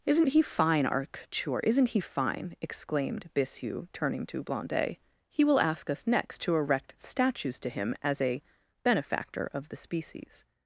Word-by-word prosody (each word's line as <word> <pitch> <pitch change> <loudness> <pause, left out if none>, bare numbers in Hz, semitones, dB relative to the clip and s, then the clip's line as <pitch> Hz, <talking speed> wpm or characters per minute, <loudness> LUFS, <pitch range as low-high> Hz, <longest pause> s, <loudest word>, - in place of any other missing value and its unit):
"Isn't 305 0 +6
he 310 +3 +7
fine, 160 - +3
our 135 +1 +1
Couture? - - -3
Isn't 245 +3 +5
he 220 - +2
fine?" 170 +1 -2
exclaimed 155 +1 -3
Bixiou, 140 +5 -2
turning - - -2
to - - -5
Blondet. - - -2 0.3
"He 300 - +4
will 295 -1 +6
ask 160 0 +1
us 145 +10 -3
next 240 +1 +1
to 170 -3 +2
erect 140 -3 0
statues 255 - 0
to 125 - -4
him 100 -4 -3
as 145 -1 0
a 130 0 0 0.4
benefactor - - +1
of 140 +2 -6
the - - -9
species." 165 -2 -7
160 Hz, 165 wpm, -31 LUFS, -, 0.4 s, he